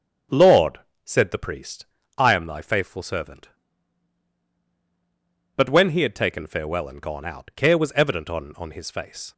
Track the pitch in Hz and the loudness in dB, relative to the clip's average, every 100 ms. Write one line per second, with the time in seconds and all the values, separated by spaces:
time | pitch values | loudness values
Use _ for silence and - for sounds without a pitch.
0 | _ _ _ 131 185 123 76 - _ _ | _ _ _ 6 8 8 4 -6 _ _
1 | - - 104 - - 73 - - - _ | -4 0 0 -4 -8 -12 -14 -18 -20 _
2 | _ - 123 95 82 76 - 104 92 95 | _ 0 2 2 -2 -12 -4 -4 -4 -10
3 | - 92 73 - - _ _ _ _ _ | -8 -8 -8 -16 -20 _ _ _ _ _
4 | _ _ _ _ _ _ _ _ _ _ | _ _ _ _ _ _ _ _ _ _
5 | _ _ _ _ _ - 131 156 190 160 | _ _ _ _ _ -2 4 4 4 2
6 | 135 - 101 - 78 82 78 87 71 69 | -2 0 -4 -4 -8 -8 -4 -6 -6 -10
7 | 73 73 82 - - - 143 170 156 143 | -10 -8 -10 -12 -18 -2 2 2 0 0
8 | 147 90 76 82 71 73 85 80 82 - | 0 0 -4 -6 -8 -12 -12 -12 -10 -10
9 | 80 - - | -10 -16 -18